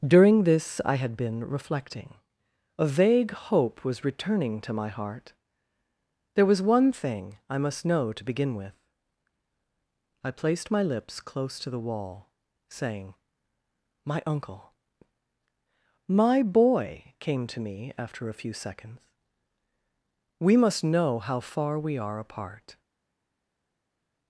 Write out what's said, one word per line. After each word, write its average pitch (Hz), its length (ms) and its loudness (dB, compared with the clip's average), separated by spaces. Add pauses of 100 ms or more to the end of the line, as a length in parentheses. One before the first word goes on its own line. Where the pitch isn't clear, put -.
During 190 400 8
this 160 380 2
I 139 120 2
had 123 200 -4
been 117 280 -4
reflecting. - 720 -8 (640)
A 160 80 2
vague 208 420 4
hope 151 540 0
was 127 200 -4
returning 139 580 -2
to 117 120 -8
my 107 160 -4
heart. 104 440 -10 (1000)
There 202 120 4
was 196 140 4
one 240 320 4
thing 101 460 -6 (100)
I 139 120 -4
must 143 260 -4
know 156 260 0
to 107 120 -10
begin 127 320 -2
with. 98 180 -10 (1500)
I 131 80 -4
placed 160 400 -4
my 208 100 2
lips 139 380 -4
close - 400 -8
to - 100 -8
the 123 100 -6
wall, 104 520 -8 (360)
saying: 101 460 -8 (880)
"My 151 220 -6
uncle!"... 143 480 -8 (1300)
"My 226 340 4
boy!" 208 800 2
came 131 280 -2
to - 120 -10
me 107 360 -8
after 120 320 -10
a 107 60 -8
few 113 200 -8
seconds.... - 580 -14 (1300)
"We 196 180 6
must 233 260 2
know 156 360 0
how 123 220 -4
far 147 360 -4
we 151 220 -4
are 104 180 -6
apart." 107 580 -12 (1500)